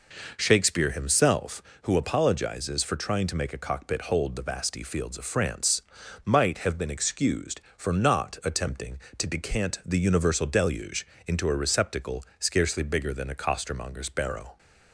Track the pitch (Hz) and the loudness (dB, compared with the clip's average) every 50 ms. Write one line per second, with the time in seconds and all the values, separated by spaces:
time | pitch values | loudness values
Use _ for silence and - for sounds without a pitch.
0 | _ _ - - - - - - - - 110 104 - - - 90 78 71 67 71 | _ _ -16 -14 -14 -14 -6 -4 6 6 6 6 6 2 2 2 2 2 0 -2
1 | 67 69 - - 147 143 98 60 - - - - _ - - - - - 95 85 | -2 0 4 6 6 6 4 2 0 -8 -12 -14 _ -20 -20 -8 0 2 2 2
2 | - - - 135 160 139 92 73 62 57 57 64 - - 71 - - - - 76 | 2 2 0 2 4 4 2 2 -2 -6 -6 -8 -6 -4 -2 -4 -2 -2 -4 -4
3 | - - 104 101 98 90 - 80 73 71 76 71 - - 69 69 - - - - | -2 -2 0 0 0 0 0 -2 -4 -4 -6 -8 -4 -4 -4 -4 -2 -4 -4 -4
4 | - - 92 85 73 67 64 - 67 69 67 - - - - 60 57 - - 73 | 0 0 2 2 2 0 -4 -6 -6 -6 -6 -4 -4 -6 -6 -6 -10 -6 -6 -6
5 | 62 58 - - - - - 127 104 67 52 - - - - - _ _ - - | -6 -6 -8 -10 -10 -4 0 0 0 0 -2 -2 0 0 0 0 _ _ -20 -18
6 | - - - - - 98 113 147 127 92 82 - - 95 82 82 85 76 71 69 | -18 -18 -18 -8 0 4 4 4 4 4 0 0 -2 -2 0 0 -4 -4 -2 -2
7 | - - - - 147 101 71 53 50 - - - _ - - - - 98 87 90 | -2 -4 0 2 0 2 2 0 -6 -10 -12 -12 _ -20 -20 -4 0 2 2 4
8 | 113 143 127 78 - - - - - - - - - - 65 - 58 60 64 67 | 4 4 4 2 0 -6 -10 -4 -4 -2 -2 0 -2 -2 -4 -6 -8 -10 -10 -12
9 | - - - - - 80 82 80 - - - 113 101 95 - - - - 90 90 | -14 -18 -10 -8 -4 -4 -4 -4 -2 -2 0 0 0 0 -2 -6 -2 0 2 4
10 | 90 98 92 87 82 85 80 - 80 73 - 104 87 87 73 57 - - - - | 6 6 6 6 6 4 4 2 0 2 4 4 4 4 0 -2 -6 -6 -6 -8
11 | - _ - - - - 85 87 92 80 73 71 71 69 - - 107 - - 67 | -8 _ -18 -14 -4 -2 -2 0 2 2 2 2 2 0 2 0 0 0 -2 -6
12 | 64 65 64 64 - - _ _ - - - 90 85 80 - 80 76 73 85 80 | -4 -4 -6 -6 -8 -12 _ _ -4 2 2 4 2 2 0 -2 -2 0 -2 -2
13 | 69 73 65 65 65 67 67 - - 73 65 - - - 71 60 58 65 67 - | -2 -2 -4 -4 -6 -6 -8 -4 -2 -2 -2 -2 -4 -8 -8 -8 -8 -10 -10 -10
14 | - - - - 76 64 - 53 - - - _ _ _ _ _ _ _ | -10 -6 -4 -2 -2 -2 -4 -8 -10 -16 -20 _ _ _ _ _ _ _